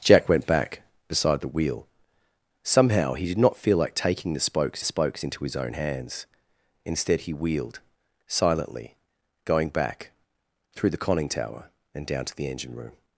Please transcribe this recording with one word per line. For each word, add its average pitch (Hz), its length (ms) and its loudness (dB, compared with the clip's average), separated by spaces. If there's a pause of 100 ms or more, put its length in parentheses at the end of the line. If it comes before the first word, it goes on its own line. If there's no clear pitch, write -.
Jack - 260 8
went 82 200 2
back - 340 0 (260)
beside 73 340 0
the 73 60 -8
wheel. 69 400 -2 (760)
Somehow, 104 500 4
he 80 140 -4
did 92 100 -2
not 120 220 4
feel 101 180 4
like 80 160 0
taking 87 400 -2
the 71 60 -4
spokes - 440 -2
spokes - 420 -2
into 71 200 -6
his 67 120 -6
own 62 180 -6
hands. 69 520 -6 (580)
Instead, 85 380 -2
he 85 120 -8
wheeled, 73 460 -4 (480)
silently, 62 680 -2 (500)
going 80 240 2
back, - 420 -4 (640)
through 101 160 2
the 73 60 -4
conning 80 320 0
tower, 55 420 -8 (220)
and 73 140 -8
down 67 180 -2
to - 100 -10
the 73 120 -6
engine 64 280 -8
room. 58 180 -12 (240)